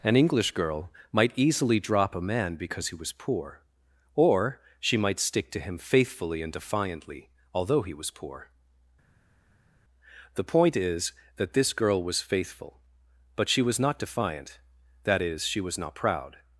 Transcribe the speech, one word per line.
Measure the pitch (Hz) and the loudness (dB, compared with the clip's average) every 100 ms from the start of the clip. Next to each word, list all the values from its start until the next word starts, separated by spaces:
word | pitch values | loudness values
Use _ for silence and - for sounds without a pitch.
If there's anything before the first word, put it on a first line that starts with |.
An | 107 | 6
English | 123 160 139 - | 6 6 4 0
girl | - 82 76 87 - - | 0 -2 -2 -8 -18 -2
might | 107 120 | 2 2
easily | 127 143 156 127 110 | 4 2 2 2 2
drop | - 104 98 | 2 2 2
a | 90 | -2
man | 92 120 92 | -2 -2 -2
because | 80 90 - 85 | -4 -8 -6 -8
he | |
was | 80 82 | -8 -12
poor, | - - 104 71 - _ _ _ _ _ | -8 -4 -4 -4 -16 _ _ _ _ _
or | - 165 98 117 - _ _ | 2 4 4 2 -4 _ _
she | - 113 | 0 2
might | 104 95 | 2 2
stick | - 107 - | 0 -2 -2
to | 98 | -8
him | 82 87 | -6 -8
faithfully | - 131 127 - 85 82 | 4 4 4 -2 -6 -4
and | 80 | -6
defiantly | - - 107 98 80 - 73 - _ _ | -8 -4 -2 -2 -6 -12 -16 -18 _ _
although | 90 90 147 | -4 0 0
he | 90 | -2
was | 73 76 | -8 -10
poor. | - 73 67 - _ _ _ _ _ _ _ _ _ _ _ _ _ _ _ - - - - | -10 -14 -14 -18 _ _ _ _ _ _ _ _ _ _ _ _ _ _ _ -20 -20 -10 -8
The | |
point | 95 165 170 101 | 2 4 4 4
is | 90 85 - - - - | 0 -2 -4 -10 -20 -6
that | 95 | 0
this | 135 131 | 2 0
girl | - 107 98 | 2 2 2
was | 87 85 - | 0 -6 -2
faithful | 98 90 - 78 _ _ _ _ _ _ - | -2 -2 -10 -18 _ _ _ _ _ _ -4
but | 107 | 0
she | - | 2
was | 120 117 | 2 2
not | 127 - | 0 -2
defiant; | 104 - 101 76 67 - _ _ _ _ | -6 -4 -4 -6 -14 -20 _ _ _ _
that | - 95 | 0 2
is, | 87 80 - | 0 -4 -4
she | 107 | -4
was | 90 85 | -4 -6
not | 78 - | -8 -2
proud. | 110 80 67 - _ | -2 -2 -6 -20 _